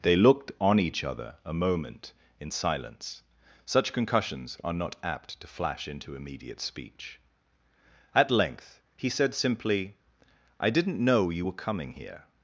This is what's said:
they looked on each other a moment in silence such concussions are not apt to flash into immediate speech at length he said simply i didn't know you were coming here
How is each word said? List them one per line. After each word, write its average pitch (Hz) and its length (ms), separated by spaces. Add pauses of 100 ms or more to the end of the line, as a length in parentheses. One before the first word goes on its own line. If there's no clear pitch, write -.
they 87 140
looked 123 440
on 101 200
each 85 240
other 60 320 (100)
a 80 80
moment 82 600 (260)
in - 120
silence 67 720 (420)
such - 280
concussions 107 680
are 85 100
not 85 300
apt - 380
to - 60
flash 78 400
into 71 280
immediate 67 440
speech - 600 (960)
at 135 160
length 90 500 (140)
he 131 140
said 135 260
simply 104 600 (640)
i 107 100
didn't 151 340
know 117 260
you 85 160
were 92 80
coming 90 420
here 67 300 (200)